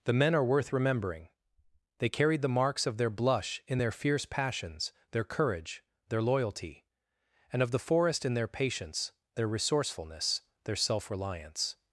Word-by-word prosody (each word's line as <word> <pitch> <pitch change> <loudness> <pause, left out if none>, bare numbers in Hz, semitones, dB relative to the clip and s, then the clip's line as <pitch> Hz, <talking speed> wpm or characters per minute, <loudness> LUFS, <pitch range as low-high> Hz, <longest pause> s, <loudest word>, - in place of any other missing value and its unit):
The 120 - +3
men 145 +6 +5
are 155 -4 +5
worth 135 +1 +2
remembering. 110 -12 0 0.7
They 120 -3 +2
carried 150 +5 +3
the 140 - +2
marks 130 +3 +2
of 125 -6 -2
their 120 -1 +1
blush 120 -1 +1
in 130 -2 0
their 120 -3 +2
fierce 145 +2 0
passions, 105 - -3 0.2
their 115 -2 -1
courage, 90 - -2 0.2
their 110 +1 0
loyalty; 110 - -1 0.7
and 125 - 0
of 125 -2 +2
the 130 - +2
forest 165 +1 +3
in 130 - +1
their 115 -1 0
patience, 120 - -2 0.2
their 115 - 0
resourcefulness, 110 - 0 0.2
their - - -4
self 105 -1 +1
reliance. 90 -6 -3
120 Hz, 160 wpm, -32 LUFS, 100-135 Hz, 0.7 s, men